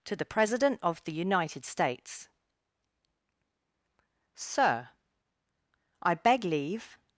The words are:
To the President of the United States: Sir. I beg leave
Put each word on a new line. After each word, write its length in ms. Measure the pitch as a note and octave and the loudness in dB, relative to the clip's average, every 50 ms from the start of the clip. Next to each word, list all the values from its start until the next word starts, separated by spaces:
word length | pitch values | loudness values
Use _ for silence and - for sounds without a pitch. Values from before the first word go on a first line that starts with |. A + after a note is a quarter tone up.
| _ | _
To 100 | - G3+ | -8 -6
the 100 | E3+ D#3 | -6 -6
President 560 | _ - A3 A3 G3+ A#3 A#3+ C4+ C#4 B3 - | _ 2 2 2 2 2 2 2 0 0 0
of 220 | - F3 E3 - _ | -2 -2 -2 -2 _
the 80 | E3+ | -8
United 540 | D#3 D#3 F3 F#3+ G3 F3+ E3 D3+ - C#3+ - | -6 -4 0 2 2 2 0 -2 -6 -12 -14
States: 640 | - - - E3+ C3+ B2 - _ - - - - _ _ _ _ _ _ _ _ _ _ _ _ _ _ _ _ _ _ _ _ _ _ _ _ _ _ _ _ _ _ _ _ _ _ _ _ _ _ _ _ _ _ | -10 -2 0 0 0 0 -4 _ -18 -18 -18 -18 _ _ _ _ _ _ _ _ _ _ _ _ _ _ _ _ _ _ _ _ _ _ _ _ _ _ _ _ _ _ _ _ _ _ _ _ _ _ _ _ _ _
Sir. 580 | - - - - - C4+ F#3+ B2 A#2 B2+ - _ _ _ _ _ _ _ _ _ _ _ _ _ _ _ _ _ _ _ _ _ _ | -16 -14 -6 0 2 2 2 2 0 -4 -12 _ _ _ _ _ _ _ _ _ _ _ _ _ _ _ _ _ _ _ _ _ _
I 140 | - F3+ F3 | 0 0 0
beg 300 | D#3+ _ A#3 B3+ C4 G#3 | 4 _ 4 4 4 2
leave 540 | F3 D#3+ D3 C#3 D3+ G3 A3+ - - - _ _ _ _ | -2 -2 -2 -2 -4 -6 -8 -10 -16 -20 _ _ _ _